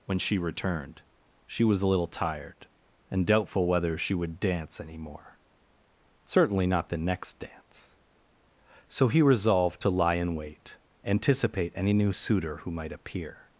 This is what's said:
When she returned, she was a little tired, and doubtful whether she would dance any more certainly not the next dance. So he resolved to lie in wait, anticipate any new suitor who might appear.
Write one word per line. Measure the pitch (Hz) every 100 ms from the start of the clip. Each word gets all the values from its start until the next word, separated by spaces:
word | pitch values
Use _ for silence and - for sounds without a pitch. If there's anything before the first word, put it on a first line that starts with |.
When | - 92
she | - 98
returned, | 85 - 95 85 69 - _ _ _ _
she | _ -
was | 117 98
a | 95
little | 92 85
tired, | - 82 76 71 - - _ _ _ _
and | 95 90
doubtful | 107 98 98 87
whether | 87 85 80
she | -
would | 92 85 82
dance | 101 87 78 -
any | 80 82
more | 78 73 - _ _ _ _ _ _ _ _ _ -
certainly | 185 139 98
not | 92 90 -
the | 82
next | 85 90 - -
dance. | - - _ - - _ _ _ _ _ _ _ _ - _
So | - 123
he | 147
resolved | 143 120 107 92 90 -
to | 101
lie | 90 85
in | 85 87
wait, | 80 78 76 - - _ _
anticipate | - 104 - 127 - - 85
any | - 98
new | 104 101
suitor | 92 - 101 80 76
who | 92
might | 82 78
appear. | 73 - 92 80 - -